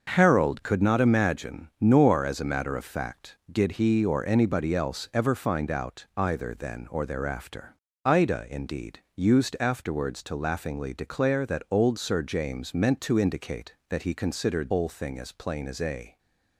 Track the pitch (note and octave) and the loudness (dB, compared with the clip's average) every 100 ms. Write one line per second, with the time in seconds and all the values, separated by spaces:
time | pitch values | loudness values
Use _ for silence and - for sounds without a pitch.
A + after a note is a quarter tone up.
0 | - - F#3 A#2 D2+ - - G2 G#2 A#2 | -2 4 6 6 4 -2 -2 2 4 4
1 | B2 A2 G2 D2+ A#1+ - E2 _ G#2+ C3+ | 4 4 2 0 -8 -12 -16 _ 6 8
2 | C#3 D#2+ C#2 C#2 D2 C#2 C2+ C2 - D#2 | 8 4 0 -2 -2 -2 -4 -6 -6 -8
3 | B1 - - - - F2 G2 F2 A2+ A2 | -8 -12 -20 -20 -6 0 0 2 2 4
4 | G#2 C#2+ C#2 A2+ A2+ F2+ D#2 F2 C#2+ - | 2 0 2 2 4 2 0 0 -2 -6
5 | - A#2 A#2 B2 A#2 E2 D2 D2 B1+ - | -4 -2 -2 -2 -2 -2 -2 -4 -6 -12
6 | - - F#2+ D#2 B1 A#1 C#2 A#1 A#1 D#2 | -12 -4 -2 -2 -6 -8 -10 -10 -8 -6
7 | C#2+ C2+ C#2+ C2+ - - - _ _ _ | -4 -4 -6 -8 -12 -18 -18 _ _ _
8 | B2+ E3 D#3+ C2 A#1 C#2 C#2 C#2+ A1+ - | 0 2 2 -2 -6 -10 -8 -8 -10 -16
9 | _ - F#2+ B2+ B2+ - A#2+ B2+ - D2 | _ 0 4 4 4 -2 -4 -4 -4 -4
10 | C#2 B1 - D2 D#2 E2+ D#2+ C#2+ C#2 C2 | -4 -6 -8 -4 -2 -4 -6 -6 -8 -8
11 | F2+ - C3+ C3+ C3+ D#2+ - G2+ A#2+ A2+ | -10 -2 0 0 -4 -6 0 2 2 2
12 | - F#2 D2 E2+ D2 C2 C2 E2+ A2 C3+ | -2 -2 -2 -4 -4 -6 -6 0 2 0
13 | - A2+ F#2+ C#2+ - B1 - _ _ E2+ | 0 2 2 0 -8 -10 -10 _ _ -4
14 | F2+ E2 F2+ - A2+ F2 C#2 F2+ E2 - | -4 -2 -4 -2 -2 -2 -2 -2 -2 -6
15 | C#2+ C2 B1 - F#2 D2+ C2+ B1+ E2 C2 | -10 -8 -14 -10 -8 -6 -8 -6 -6 -6
16 | A1+ _ _ _ _ | -12 _ _ _ _